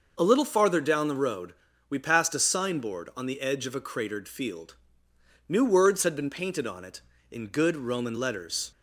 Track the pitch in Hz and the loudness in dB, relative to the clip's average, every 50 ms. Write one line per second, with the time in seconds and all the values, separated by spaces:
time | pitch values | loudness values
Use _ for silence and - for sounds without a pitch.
0 | _ _ _ - 170 190 254 285 294 - - 214 208 196 170 165 139 143 156 151 | _ _ _ 2 6 6 6 6 4 2 4 4 4 4 4 2 2 2 2 2
1 | 151 151 143 131 139 127 107 92 90 87 - _ _ _ _ _ _ _ 139 139 | 2 -2 0 0 0 -2 -2 -4 -10 -12 -14 _ _ _ _ _ _ _ -6 -6
2 | - 156 165 165 160 - - 139 - - - 190 190 196 175 147 117 107 95 87 | 0 4 4 4 4 2 0 0 0 0 2 0 0 -2 -2 -4 -4 -6 -8 -8
3 | 85 - _ 127 127 131 131 131 135 135 139 139 123 131 120 135 - - - 131 | -10 -12 _ -8 -6 -6 -6 -4 -2 -2 -2 -2 -4 -6 -6 -8 -8 -6 -6 -6
4 | 110 101 104 104 92 - - - 135 113 90 82 82 - - _ _ _ _ _ | -4 -4 -6 -8 -8 -12 -8 -6 -6 -6 -6 -8 -14 -18 -20 _ _ _ _ _
5 | _ _ _ _ _ _ _ _ _ - 156 220 277 247 190 180 190 196 196 - | _ _ _ _ _ _ _ _ _ -2 2 2 4 6 6 6 6 6 4 4
6 | - 175 156 139 143 139 - - 180 190 175 156 127 110 92 90 90 92 - - | 0 0 0 -2 -6 -6 -4 -4 -6 -4 -4 -4 -4 -4 -6 -8 -14 -14 -16 -18
7 | _ _ _ _ _ _ - 117 113 101 98 143 160 170 170 147 123 117 123 123 | _ _ _ _ _ _ -10 -10 -10 -4 0 2 2 2 2 -2 -4 -4 -2 -2
8 | 120 120 113 113 127 127 113 95 85 80 - - - - _ _ | -2 -4 -4 -2 -2 -4 -4 -6 -8 -6 -6 -6 -6 -8 _ _